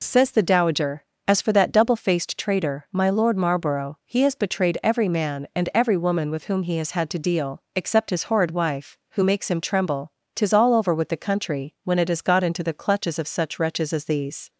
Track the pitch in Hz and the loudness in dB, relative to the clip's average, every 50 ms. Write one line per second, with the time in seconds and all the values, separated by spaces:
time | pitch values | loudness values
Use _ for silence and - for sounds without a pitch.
0 | - - - 247 262 - - 220 185 160 185 180 175 170 156 - 151 139 143 156 | -10 2 2 2 2 4 2 0 2 4 4 4 4 2 2 0 -2 -2 -4 -8
1 | _ _ _ _ _ - 202 - - 220 202 208 190 185 - 214 226 220 240 - | _ _ _ _ _ 0 0 2 2 2 4 4 2 4 4 4 4 4 0 0
2 | - 196 180 175 - - - - - - 196 190 165 147 139 143 - _ - 185 | 2 0 0 0 0 -6 -10 -8 -4 -2 -2 0 0 -2 -4 -6 -10 _ -2 0
3 | 190 190 196 214 220 233 220 190 180 175 180 175 170 156 143 139 139 139 147 _ | 0 2 2 2 2 2 2 0 0 0 0 0 0 -2 -2 -2 -4 -6 -10 _
4 | _ _ - 240 269 277 262 _ 220 180 - - 190 175 165 - - 220 233 240 | _ _ 0 2 2 2 2 _ -4 -4 0 0 0 0 0 0 0 0 0 2
5 | 220 185 170 165 160 151 143 139 139 - _ 180 175 - - 226 247 240 202 170 | 0 0 0 0 -2 -2 -4 -6 -8 -6 _ -2 -2 0 0 0 2 2 0 2
6 | 170 180 175 165 156 151 156 160 - - 196 190 180 170 170 165 156 - - 185 | 2 0 0 0 0 -2 -4 -6 -4 -2 -2 -2 0 -2 -2 -2 -4 -4 -2 -4
7 | 165 156 - 170 147 175 175 165 143 135 135 - _ _ _ 190 - - - 220 | -4 -2 -4 -4 -2 0 0 0 -2 -4 -6 -10 _ _ _ -6 -6 0 0 0
8 | - - 180 170 - - 226 214 185 165 160 175 170 160 143 139 - - - _ | 0 0 -4 -4 -2 -2 0 0 0 0 0 -2 -2 -2 -2 -4 -8 -14 -20 _
9 | _ _ _ - 185 190 196 202 - - 180 165 - - - 190 190 170 147 139 | _ _ _ 0 2 2 2 0 0 -2 -2 -2 -2 -2 0 0 0 0 -2 -4
10 | 143 - _ _ _ _ _ - 214 185 208 208 233 247 240 226 202 185 165 156 | -6 -12 _ _ _ _ _ -2 0 2 4 4 4 4 4 2 2 2 0 0
11 | 160 - 165 - - - 196 202 - - 147 139 135 151 _ _ _ 180 180 180 | 0 -2 -2 -4 -2 -4 -2 -2 -2 -4 -4 -6 -6 -10 _ _ _ 0 2 2
12 | 175 175 170 165 - - 180 185 175 170 165 - 165 170 156 - - - 202 202 | 2 0 0 -2 2 2 2 2 2 0 -2 -2 -4 -4 -4 -4 0 0 0 0
13 | - 170 160 - 147 - - - 160 - - - 165 160 - - 160 151 165 151 | 0 -4 -4 -4 -6 -4 -2 -4 -4 -4 -2 -2 -2 -2 0 -2 -2 -2 -2 -4
14 | - - 156 147 139 139 143 - - - _ | -2 -2 -2 -2 -2 -6 -8 -12 -16 -18 _